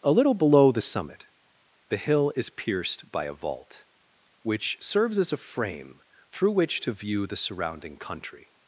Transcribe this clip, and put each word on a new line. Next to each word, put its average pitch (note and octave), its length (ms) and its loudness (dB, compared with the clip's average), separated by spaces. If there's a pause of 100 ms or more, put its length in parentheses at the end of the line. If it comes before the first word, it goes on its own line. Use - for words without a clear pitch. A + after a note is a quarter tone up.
A C#3+ 80 4
little C4 220 6
below D3 380 8
the A2+ 100 0
summit D#2 480 -6 (640)
the G#2+ 80 -2
hill D3 400 2
is A#2+ 140 -4
pierced - 600 -6
by D#2 140 -4
a D2 80 -8
vault, C#2+ 500 -10 (600)
which A2 360 -4
serves G#3+ 400 0
as F3+ 140 0
a C#3+ 40 -2
frame D2+ 680 -8 (280)
through G#3 220 0
which F3 280 0
to B2 120 -4
view G#2 340 -4
the G2+ 80 -8
surrounding E2 640 -6
country. - 560 -14 (140)